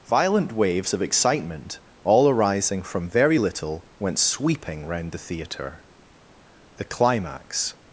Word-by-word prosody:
Violent 195 - +2
waves 95 -4 0
of - - -7
excitement, 80 -2 0 0.2
all 140 - +6
arising 100 -6 +2
from 90 -1 -6
very 145 - +4
little, 80 - -3
went - - -4
sweeping 130 - +1
round 85 0 -7
the - - -9
theatre. 80 -3 -10 0.9
The - - -8
climax 110 - -1
95 Hz, 120 wpm, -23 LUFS, 85-125 Hz, 0.9 s, all